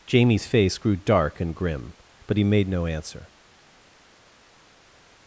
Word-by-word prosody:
Jamie's 120 -4 +4
face 100 -7 +2
grew 110 -3 0
dark 95 +1 +1
and 80 -2 -5
grim, 80 -7 -6 0.3
but 105 - -2
he 105 - +3
made 100 -1 +2
no 90 -3 -3
answer. 80 -2 -8
95 Hz, 125 wpm, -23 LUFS, 85-105 Hz, 0.3 s, Jamie's